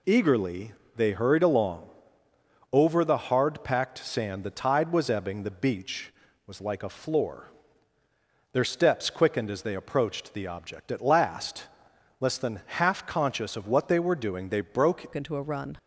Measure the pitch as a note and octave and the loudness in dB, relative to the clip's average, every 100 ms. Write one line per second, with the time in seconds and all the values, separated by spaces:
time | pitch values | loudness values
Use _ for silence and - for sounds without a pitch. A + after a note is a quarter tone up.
0 | - A#3 F3 A#2+ F#2 F2 A2 - _ - | 4 4 6 4 2 -6 -12 -16 _ 0
1 | A2 G2 A#2+ D#3+ F3 C3 G2+ E2+ E2 - | 0 2 4 6 6 4 2 -4 -14 -20
2 | _ _ _ _ _ _ _ C3+ D#3+ E3 | _ _ _ _ _ _ _ 4 4 4
3 | D#3 C3 - B2+ D3 D3 - B2+ C3 - | 2 0 2 2 2 -2 -2 -2 -2 -8
4 | - - G#2+ F#2+ G2 - C3 C#3+ D#3+ E3+ | -8 -6 -4 -6 -8 -4 0 0 2 0
5 | C3 G#2+ G2 G2+ G2+ F#2+ C3+ G2 - - | 0 -2 -2 -6 -8 -2 -2 -2 -8 -12
6 | - _ _ _ - F#2+ G2+ G2+ G2 - | -12 _ _ _ -20 -8 -6 -6 -8 -10
7 | - D#3 F#2+ C2 - - _ _ _ _ | -2 0 0 -6 -18 -20 _ _ _ _
8 | _ _ _ _ _ B2+ A#2+ - E3+ B2 | _ _ _ _ _ 0 0 4 4 4
9 | - - D#3+ C3 G#2+ G#2 A2 F#2+ - C#3 | -4 2 2 2 -6 -6 -6 -6 -2 0
10 | A2 - - G#2 F#2+ F2 E2 D#2+ - A#2 | 0 -4 -12 -10 -8 -10 -12 -18 -10 -4
11 | B2 E3 A#2+ - - - - _ _ _ | 2 2 2 -4 -12 -14 -20 _ _ _
12 | _ _ C3 - B2 G2 - - F3 G3 | _ _ -4 -2 -6 -8 -10 0 0 0
13 | - E3+ C#3 - G#2+ A#2 G2+ C3 - E3+ | -6 -2 -2 -2 -8 -8 0 0 2 0
14 | E3+ E3+ A2 F2+ F#2 G#2 G2+ B2 D3+ F3+ | 0 -2 -4 -6 -4 -4 -2 2 2 2
15 | - D3 C#3 D3 C#3+ C#3+ C#3 C#3 | -8 -10 -6 -8 -6 -8 -8 -12